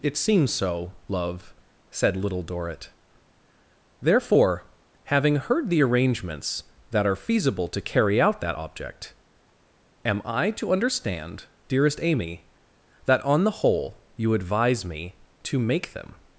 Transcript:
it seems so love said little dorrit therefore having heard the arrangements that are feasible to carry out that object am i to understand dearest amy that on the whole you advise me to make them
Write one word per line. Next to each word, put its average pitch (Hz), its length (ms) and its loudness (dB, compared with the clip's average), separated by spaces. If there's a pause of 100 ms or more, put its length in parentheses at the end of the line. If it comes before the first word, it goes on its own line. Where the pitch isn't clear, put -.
it 143 160 -2
seems 175 340 4
so 87 440 -4 (120)
love 90 480 -4 (340)
said 98 280 0
little 95 260 -2
dorrit 85 480 -8 (1080)
therefore 131 640 2 (400)
having 147 300 2
heard 240 340 0
the 160 140 4
arrangements 120 800 0 (260)
that 104 160 0
are 98 100 2
feasible 131 520 -2
to - 140 -6
carry 107 380 2
out 190 220 0
that 85 140 -4
object - 600 -12 (920)
am 104 180 0
i 123 280 -2
to 202 200 -4
understand 95 760 -4 (220)
dearest 143 320 2
amy 107 500 -2 (560)
that 131 200 4
on 151 180 4
the 208 180 0
whole 82 400 0 (140)
you 110 180 0
advise 104 520 0
me 85 340 -10 (240)
to 135 160 -2
make 123 320 0
them 50 240 -14 (240)